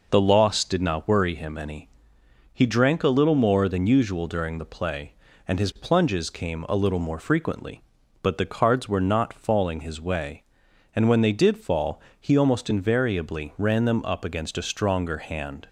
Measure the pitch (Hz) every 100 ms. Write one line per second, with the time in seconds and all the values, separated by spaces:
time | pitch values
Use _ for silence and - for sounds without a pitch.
0 | _ 101 98 101 107 - - 92 87 80
1 | - 104 90 80 78 76 76 76 - _
2 | _ _ _ _ _ - 127 113 131 160
3 | 151 131 151 151 110 98 98 90 95 135
4 | 110 87 82 85 82 80 78 - 87 71
5 | 73 _ _ _ - 92 98 - - 175
6 | 160 92 80 - 85 80 - 101 98 92
7 | 82 80 - 160 - - - - _ _
8 | _ _ 98 85 92 - 117 131 117 98
9 | 92 107 117 - - 107 90 80 80 78
10 | 82 90 71 78 _ _ _ _ _ -
11 | 113 117 110 104 196 214 - 80 76 73
12 | - _ - 139 139 120 - 104 95 120
13 | 127 92 80 80 76 - 104 110 117 117
14 | - 90 90 85 78 - - - 104 92
15 | 85 78 - 80 71 71 -